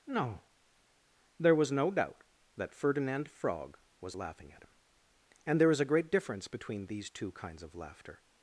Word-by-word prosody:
No! 125 - -2 1.0
There 165 -1 +8
was 150 -3 +3
no 140 +6 +2
doubt 185 - -2 0.3
that - - -6
Ferdinand 140 0 0
Frog - - -5 0.2
was - - -11
laughing - - -10
at - - -23
him. - - -26 0.8
And 155 +2 +3
there 160 0 +9
is 155 - +3
a 145 - +4
great 160 +3 +2
difference 190 - 0
between 100 -4 -8
these 105 0 -8
two 105 -4 -8
kinds 85 -1 -13
of 80 0 -16
laughter. 85 -4 -15
140 Hz, 170 wpm, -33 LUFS, 100-160 Hz, 1.0 s, there